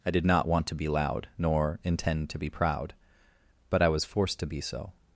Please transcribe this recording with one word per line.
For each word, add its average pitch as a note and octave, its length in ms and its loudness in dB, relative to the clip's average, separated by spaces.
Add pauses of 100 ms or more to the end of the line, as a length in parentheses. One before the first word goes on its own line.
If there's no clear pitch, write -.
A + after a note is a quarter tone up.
I F2+ 60 2
did E2+ 140 2
not F2+ 220 4
want E2 200 2
to - 80 -6
be D2+ 120 -2
loud, D2 400 0 (100)
nor D#2 460 0
intend D#2+ 480 0
to D#2 80 -8
be D2+ 100 -4
proud, D2+ 440 -4 (760)
but F2+ 120 2
I E2+ 80 6
was D#2 160 0
forced - 340 -2
to - 60 -4
be D2 160 -8
so. - 320 -10 (220)